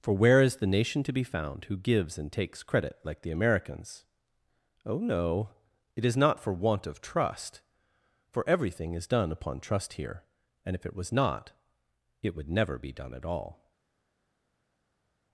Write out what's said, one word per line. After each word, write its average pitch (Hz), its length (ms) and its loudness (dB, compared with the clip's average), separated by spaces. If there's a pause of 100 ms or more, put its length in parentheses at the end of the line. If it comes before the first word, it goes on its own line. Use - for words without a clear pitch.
For 101 160 2
where 123 240 8
is 131 140 6
the 104 120 0
nation 107 360 2
to 135 100 -4
be 127 100 0
found 76 420 -6
who 101 120 -4
gives 95 400 2
and 76 140 -6
takes - 320 -6
credit 87 400 -2
like 78 180 -8
the 85 100 -6
Americans? 95 720 0 (800)
Oh, 110 140 -2
no! 98 520 0 (460)
It 113 100 -2
is 120 120 2
not 143 220 4
for 104 140 -2
want 101 340 0
of 73 140 -12
trust; - 600 -4 (720)
for - 180 -2
everything 90 460 -2
is 82 100 -8
done 107 260 2
upon 69 300 -6
trust - 340 -4
here, 73 300 -8 (400)
and 95 100 -4
if 90 120 -8
it - 100 -10
was 90 160 -8
not 110 400 -2 (680)
it 98 120 -2
would 78 140 -10
never 85 300 0
be 65 160 -10
done 62 200 -12
at 65 120 -12
all. 85 400 -6 (1700)